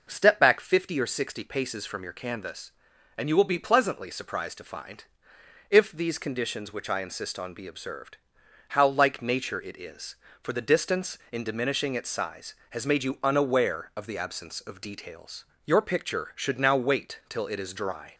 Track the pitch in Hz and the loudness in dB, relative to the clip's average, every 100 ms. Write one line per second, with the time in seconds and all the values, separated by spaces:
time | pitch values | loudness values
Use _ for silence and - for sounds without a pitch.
0 | - - 202 - 135 120 - 185 - 147 | -12 6 6 8 6 6 4 2 2 -2
1 | 120 - 131 - - 139 127 107 - 98 | -2 -2 -4 -4 -4 -4 -4 -6 -8 -8
2 | 90 - 123 120 92 - - _ _ _ | -10 -8 -8 -6 -8 -10 -16 _ _ _
3 | _ - 143 160 196 175 - 240 196 135 | _ -6 2 4 4 0 4 4 4 -4
4 | 95 - 98 92 82 - - 82 57 104 | -10 -12 -6 -6 -6 -10 -12 -12 -12 -16
5 | - _ _ - - - _ 202 208 156 | -20 _ _ -20 -20 -20 _ 6 6 -4
6 | 170 156 151 123 117 113 101 101 104 95 | -4 -2 -4 -4 -4 -6 -8 -10 -4 -4
7 | 92 - 101 - 92 87 92 80 95 71 | -4 -8 -8 -6 -10 -10 -14 -12 -10 -12
8 | - - _ _ _ - _ 143 139 139 | -14 -20 _ _ _ -20 _ 4 6 6
9 | 139 - 120 127 - 95 92 78 87 - | 4 4 -2 -2 -2 -6 -8 -12 -14 -12
10 | - - - - - 123 117 160 - 185 | -16 -16 -20 -12 -6 -6 4 2 4 -4
11 | 180 - - 117 110 110 127 135 143 123 | -4 -12 -8 -6 -4 -2 -2 -2 -2 -4
12 | - - 85 82 - - _ 120 123 147 | -6 -6 -6 -8 -18 -20 _ -6 0 0
13 | 127 131 135 143 139 127 113 80 - - | 0 0 2 2 4 4 4 0 -8 -10
14 | 101 95 92 - 82 - - 95 104 101 | -8 -6 -6 -8 -10 -12 -12 -12 -12 -10
15 | - 82 82 - - _ - 180 214 180 | -14 -16 -16 -18 -18 _ 2 2 4 -2
16 | - 95 76 - - 123 135 139 123 135 | -2 -4 -4 -4 -4 2 4 4 4 0
17 | - - _ 117 98 101 92 98 98 80 | -2 -18 _ -6 -4 -4 -6 -4 -4 -4
18 | 73 | -10